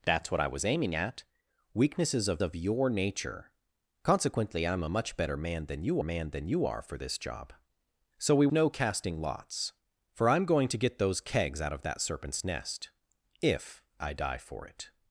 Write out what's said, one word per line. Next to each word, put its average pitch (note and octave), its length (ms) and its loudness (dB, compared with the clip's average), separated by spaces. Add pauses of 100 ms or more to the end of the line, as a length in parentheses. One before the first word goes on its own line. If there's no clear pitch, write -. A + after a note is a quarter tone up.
"That's - 280 2
what E2 100 2
I C#2+ 60 2
was C#2 180 -2
aiming A#2 300 2
at F#2 280 -4 (500)
weaknesses C3 540 2
of F2+ 160 0
of E2+ 160 0
your A2 340 2
nature. G2 640 -2 (520)
Consequently A#2+ 640 2
I'm F2 180 0
a D#2 60 -2
much G#2+ 280 -2
better C#2+ 180 0
man E2 300 -4
than D2 180 -6
you D#3+ 160 0
man D#2+ 300 -2
than C#2+ 180 -6
you D#3 160 0
are A1+ 180 -2
for - 160 -10
this - 200 -6
job. - 360 -10 (680)
So D3 180 4
we C#3+ 140 8
no D#3 200 4
casting G2 500 -2
lots, - 520 -6 (420)
for A#2 120 2
I'm E3 200 4
going D3 220 4
to A#2 100 0
get B2 180 0
those G2 240 2
kegs D#2 400 0
out D2 140 -2
of C#2 80 -10
that D2+ 180 -4
serpent's - 420 -4
nest, - 460 -6 (540)
if - 420 0 (160)
I D2 140 -4
die C#2 240 -4
for - 280 -12
it." - 240 -18 (200)